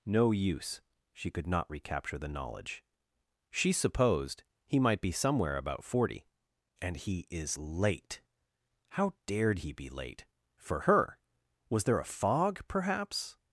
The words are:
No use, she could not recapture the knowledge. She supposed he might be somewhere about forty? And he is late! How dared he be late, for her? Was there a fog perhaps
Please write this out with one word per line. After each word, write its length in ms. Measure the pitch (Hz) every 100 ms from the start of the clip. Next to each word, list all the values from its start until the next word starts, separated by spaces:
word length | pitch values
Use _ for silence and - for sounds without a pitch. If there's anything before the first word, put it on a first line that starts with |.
No 260 | - 107 117
use, 500 | 104 98 76 - - _ _ _
she 160 | - 87
could 180 | 90 85
not 220 | 87 -
recapture 480 | 76 - 73 - -
the 100 | 73
knowledge. 560 | 71 67 - - - _ _ _ _ _ _ _
She 220 | - 185
supposed 720 | 185 135 - 123 78 67 - _ _
he 140 | _ 139
might 220 | 127 104
be 100 | 92
somewhere 460 | - 135 143 78 69
about 260 | 69 65
forty? 420 | - 123 110 50 _ _ _ _ _ _
And 160 | 90 82
he 300 | - 90 -
is 280 | 85 73 -
late! 640 | 76 85 104 82 _ - _ _ _ _ _ _ _
How 240 | - 196 -
dared 360 | - 101 110 95
he 140 | 78
be 180 | 69 65
late, 340 | 65 64 - - _ _ _
for 240 | - 76
her? 380 | - 202 - - _ _ _ _ _
Was 140 | 110
there 160 | 127 101
a 40 |
fog 580 | - - 101 139 190 190 -
perhaps 680 | 196 185 202 202 - - - _